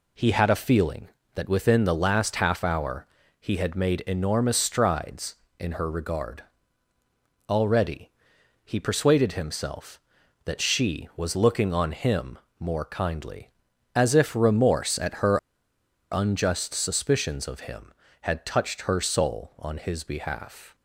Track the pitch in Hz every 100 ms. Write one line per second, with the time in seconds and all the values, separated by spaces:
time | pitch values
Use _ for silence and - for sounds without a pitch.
0 | _ - 117 110 107 104 - 120 82 -
1 | - _ _ - 87 95 - 117 98 82
2 | 92 104 107 - 87 90 90 82 71 64
3 | - _ _ _ - 90 90 90 92 90
4 | - 92 98 110 123 117 - - 110 80
5 | - - - - _ _ 87 82 82 82
6 | 76 80 67 82 - _ _ _ _ _
7 | _ _ _ _ - 107 107 113 85 76
8 | - _ _ _ _ _ - 107 - -
9 | 143 151 120 92 78 - 73 69 - -
10 | _ _ _ _ - 78 - - 117 80
11 | 80 - 85 95 113 - 101 85 80 78
12 | 127 98 65 - _ _ 85 80 76 -
13 | 90 80 - 50 - _ _ _ _ 120
14 | 123 147 147 117 113 107 123 76 - -
15 | 90 - 101 101 _ _ _ _ _ _
16 | _ 92 101 98 95 90 - - - -
17 | - 139 - 71 69 - - 55 - _
18 | _ _ - 85 - - - - - 92
19 | - - 76 55 - - 76 78 - 82
20 | - - - 62 - - - _